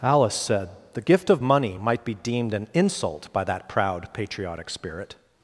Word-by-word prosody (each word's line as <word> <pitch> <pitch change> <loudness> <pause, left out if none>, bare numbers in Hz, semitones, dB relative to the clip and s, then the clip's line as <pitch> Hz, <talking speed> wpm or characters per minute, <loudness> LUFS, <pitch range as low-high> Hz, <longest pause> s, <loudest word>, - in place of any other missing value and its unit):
Alice 140 -7 +5
said, 95 -3 0 0.2
'The - - -6
gift 185 +3 +4
of 175 -11 +6
money 125 -8 +3
might 115 +4 0
be 115 - -5
deemed 120 +1 -3
an 105 0 -3
insult 175 - 0
by - - -1
that - - -4
proud, 95 -3 -1
patriotic 95 -6 -7
spirit. - - -9
115 Hz, 175 wpm, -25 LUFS, 95-140 Hz, 0.2 s, of